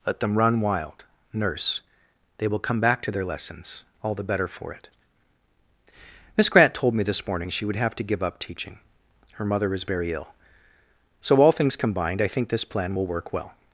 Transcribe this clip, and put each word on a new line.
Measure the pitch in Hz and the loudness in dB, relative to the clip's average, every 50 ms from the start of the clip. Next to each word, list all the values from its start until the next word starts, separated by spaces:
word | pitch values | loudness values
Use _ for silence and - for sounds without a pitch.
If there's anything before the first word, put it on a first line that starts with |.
| _ | _
Let | - 98 - | -4 -2 -2
them | 120 104 104 | -2 0 2
run | 110 113 113 117 113 | 4 4 4 2 2
wild, | 107 104 98 85 78 76 - - - _ _ _ _ _ | 0 0 0 -2 -4 -8 -12 -20 -20 _ _ _ _ _
nurse, | - 110 107 95 76 - - - - - _ _ _ _ _ _ _ _ _ _ _ - | -4 -2 -2 -2 -2 -2 -4 -4 -4 -6 _ _ _ _ _ _ _ _ _ _ _ -6
they | 110 | -4
will | 107 104 104 | -2 -2 -4
come | - - 117 113 | -2 -2 -2 2
back | 110 117 123 - - | 2 2 2 2 -2
to | - | -6
their | 98 98 92 | -4 -4 -4
lessons | 90 80 73 - - - - 80 - - - - _ _ _ - | -4 -4 -4 -4 -6 -6 -8 -10 -10 -10 -10 -16 _ _ _ -6
all | 107 107 | -4 -4
the | 98 98 | -4 -4
better | 95 101 95 92 | -4 -2 -2 -2
for | 87 - - 80 80 80 | -4 -6 -12 -12 -12 -12
it. | - - - _ _ _ _ _ _ _ _ _ _ _ _ _ _ _ _ _ _ _ - _ - - - - - - - - | -14 -18 -20 _ _ _ _ _ _ _ _ _ _ _ _ _ _ _ _ _ _ _ -20 _ -20 -20 -20 -20 -20 -20 -2 4
Miss | - 214 - | 4 4 8
Grant | - 185 160 - - | 8 8 8 8 4
told | - - 123 113 | 2 0 2 2
me | 110 101 | 2 0
this | 101 98 - - | 0 -2 -4 -4
morning | - 95 87 85 90 | -4 -4 -4 -4 -4
she | - - 107 | -4 -4 -4
would | 104 101 | -4 -2
have | 104 120 113 - | -2 -2 -2 -2
to | - 110 | -4 -4
give | 101 107 87 95 | -4 -2 -2 -2
up | 87 - - | -4 -4 -6
teaching | - - 87 - - - - - _ _ _ _ _ _ _ _ _ _ - | -12 -12 -10 -12 -12 -14 -14 -20 _ _ _ _ _ _ _ _ _ _ -10
her | - 107 | -6 -2
mother | 101 101 101 101 98 98 | -2 0 0 0 0 -2
is | 95 - | -2 -2
very | - 95 90 87 85 | -4 -2 -4 -2 -4
ill | 82 73 - - - _ _ _ _ _ _ _ _ _ _ _ _ _ _ _ _ _ - | -4 -6 -8 -12 -20 _ _ _ _ _ _ _ _ _ _ _ _ _ _ _ _ _ 2
so, | - 143 135 | 4 6 8
all | 139 160 | 8 6
things | 156 - 151 135 - | 6 4 2 0 2
combined, | - - 113 98 92 85 82 90 101 | 0 -2 -2 0 0 -2 -2 0 0
I | 107 | -2
think | 98 - 131 120 - | 0 0 -2 -2 -2
this | 117 110 - | -2 -4 -4
plan | _ - 107 90 92 98 | _ -4 -4 -2 -2 -2
will | 95 95 | -2 -2
work | 87 85 85 - - - | -2 -2 -6 -6 -4 -8
well. | 87 - - - _ _ _ | -8 -8 -8 -18 _ _ _